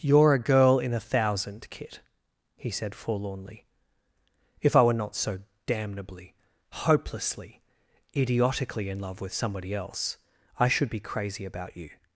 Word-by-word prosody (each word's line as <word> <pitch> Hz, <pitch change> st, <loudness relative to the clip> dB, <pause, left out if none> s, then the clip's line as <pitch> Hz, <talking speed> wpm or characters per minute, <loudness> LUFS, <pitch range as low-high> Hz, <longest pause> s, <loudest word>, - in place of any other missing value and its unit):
"You're 150 Hz, +1 st, +8 dB
a 135 Hz, -, +3 dB
girl 130 Hz, +1 st, +6 dB
in 125 Hz, -1 st, -2 dB
a 115 Hz, -, -4 dB
thousand, 105 Hz, -1 st, -1 dB
Kit," -, -, -13 dB, 0.6 s
he -, -, -7 dB
said -, -, -4 dB
forlornly. 100 Hz, -3 st, -7 dB, 0.9 s
"If -, -, +3 dB
I -, -, +11 dB
were 120 Hz, -1 st, +5 dB
not 105 Hz, -2 st, -5 dB
so 95 Hz, -3 st, -2 dB, 0.3 s
damnably, 100 Hz, -5 st, -6 dB, 0.4 s
hopelessly, -, -, 0 dB, 0.6 s
idiotically 125 Hz, -4 st, +1 dB
in 95 Hz, -, -6 dB
love 95 Hz, -1 st, -8 dB
with 95 Hz, -1 st, -7 dB
somebody 100 Hz, -3 st, -3 dB
else, 95 Hz, -4 st, -4 dB, 0.4 s
I 125 Hz, -, +4 dB
should 135 Hz, +1 st, +2 dB
be 110 Hz, -, -5 dB
crazy 105 Hz, -2 st, -6 dB
about 90 Hz, -1 st, -10 dB
you." 80 Hz, -4 st, -12 dB
105 Hz, 145 wpm, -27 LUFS, 95-125 Hz, 0.9 s, I